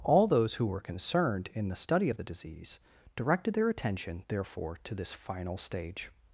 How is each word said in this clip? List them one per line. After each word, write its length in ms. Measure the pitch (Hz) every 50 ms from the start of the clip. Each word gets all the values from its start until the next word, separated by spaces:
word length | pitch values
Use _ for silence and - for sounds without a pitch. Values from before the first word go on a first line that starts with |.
| -
All 240 | - 143 180 214
those 280 | 208 160 120 113 110 -
who 100 | - 120
were 140 | 104 92 95
concerned 680 | - - 87 92 - - - 175 175 131 104 92 90 - -
in 160 | 113 104 95
the 60 | 90
study 340 | - - - 156 185 208
of 120 | 147 110
the 60 | - 87
disease 560 | - 107 - - 78 78 78 82 - - - _ _ _ - _ - _
directed 400 | - 117 135 170 180 - 233 202
their 140 | 220 220
attention, 580 | 233 220 - - 113 98 90 - 95 85 85 -
therefore, 500 | - 107 101 95 - - 92 87 80 85 -
to 120 | - - -
this 180 | 95 90 -
final 440 | - - - - 95 92 92 90 90
stage. 540 | 95 - - - 92 85 82 87 - - - _ _ _ _